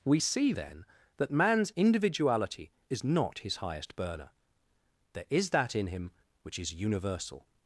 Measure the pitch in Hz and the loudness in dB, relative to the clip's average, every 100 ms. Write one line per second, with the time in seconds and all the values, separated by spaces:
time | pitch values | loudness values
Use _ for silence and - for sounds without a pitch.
0 | 135 156 - 254 285 113 73 73 - - | 4 2 2 2 0 0 -6 -12 -18 -20
1 | _ _ 143 147 196 226 208 - 214 226 | _ _ 0 4 4 4 2 4 4 6
2 | 202 160 147 117 101 - 78 _ _ 127 | 2 2 2 2 0 -6 -16 _ _ -4
3 | 127 165 113 - 104 - 92 76 - - | 0 2 0 -4 -8 -6 -6 -6 -10 -6
4 | 90 80 69 _ _ _ _ _ _ _ | -6 -6 -12 _ _ _ _ _ _ _
5 | _ - - 151 190 156 120 110 98 90 | _ -12 -2 0 2 0 0 -2 -2 -4
6 | 87 _ _ _ 95 - 82 80 107 101 | -8 _ _ _ -12 -8 -8 -4 -2 0
7 | 98 90 - 67 _ _ | -2 -4 -8 -14 _ _